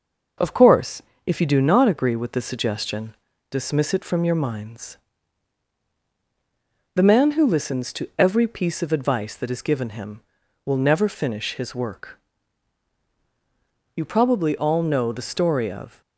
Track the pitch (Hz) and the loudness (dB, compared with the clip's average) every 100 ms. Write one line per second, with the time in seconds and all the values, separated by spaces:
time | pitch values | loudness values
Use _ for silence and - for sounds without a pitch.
0 | _ _ _ _ - - 247 151 - - | _ _ _ _ -4 6 8 8 2 -14
1 | _ _ - - 156 139 139 208 262 156 | _ _ -6 -2 2 2 4 4 4 2
2 | 127 117 120 127 - 120 117 104 - 107 | -2 -2 -4 -6 -6 -4 -2 -2 -6 -8
3 | 110 - _ _ _ 135 - 147 151 185 | -8 -14 _ _ _ -8 -2 -2 0 -2
4 | - 175 170 165 135 110 107 117 - - | -2 -2 0 0 -2 -6 -10 -16 -20 -20
5 | _ _ _ _ _ _ _ _ _ _ | _ _ _ _ _ _ _ _ _ _
6 | _ _ _ _ _ _ _ _ _ - | _ _ _ _ _ _ _ _ _ 4
7 | 190 220 294 294 285 160 - 131 123 - | 6 6 4 4 2 2 0 -6 -6 -8
8 | - - 185 214 233 - 175 - 151 151 | -8 2 2 2 0 0 -4 -2 -4 -2
9 | 135 120 104 - 120 123 - 139 120 110 | 0 -2 -4 -8 -6 -4 -2 -2 -4 -8
10 | 101 107 _ _ _ _ - 135 135 160 | -12 -14 _ _ _ _ -4 0 2 2
11 | 208 - 135 107 - - 123 123 120 92 | 0 -2 -6 -4 -8 -8 -8 -6 -8 -8
12 | - - _ _ _ _ _ _ _ _ | -18 -20 _ _ _ _ _ _ _ _
13 | _ _ _ _ _ _ _ _ _ - | _ _ _ _ _ _ _ _ _ -10
14 | 156 214 247 233 160 147 151 165 165 139 | -4 0 2 2 0 0 0 0 0 0
15 | 120 120 - - 175 143 110 101 113 _ | -2 -6 -8 -2 0 0 -2 -6 -14 _
16 | _ | _